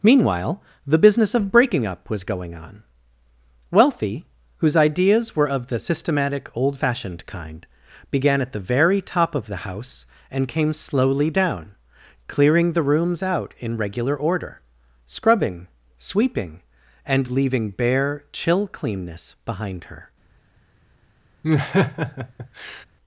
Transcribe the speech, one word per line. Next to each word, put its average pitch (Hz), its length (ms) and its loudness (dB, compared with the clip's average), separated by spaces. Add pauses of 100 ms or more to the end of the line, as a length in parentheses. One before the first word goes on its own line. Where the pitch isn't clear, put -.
Meanwhile, 143 580 4 (240)
the 139 120 4
business 208 380 6
of 202 160 -2
breaking 233 340 4
up - 240 -8
was 101 140 -4
going 90 320 -6
on. 95 280 -16 (880)
Wealthy, 170 540 2 (320)
whose 156 200 2
ideas 180 580 2
were 147 140 2
of 127 180 -4
the 117 120 -4
systematic 143 760 -4
old 135 240 -2
fashioned 117 500 -4
kind, 80 400 -12 (440)
began 139 300 2
at 127 120 -4
the 107 80 -6
very 156 420 0
top - 320 -2
of 123 120 -4
the 95 180 -8
house 101 420 -10 (240)
and 135 180 -2
came 156 240 0
slowly 139 580 0
down, 123 420 -2 (560)
clearing 165 440 4
the 156 100 0
rooms 160 400 0
out 180 360 -4
in 113 180 -4
regular 113 400 -2
order, 151 440 -4 (460)
scrubbing, 110 600 0 (320)
sweeping, 120 640 -2 (440)
and 135 260 0
leaving 123 400 0
bare, 135 600 0
chill 190 360 0
cleanness 92 680 -8 (100)
behind 95 400 -6
her. - 260 -20 (3000)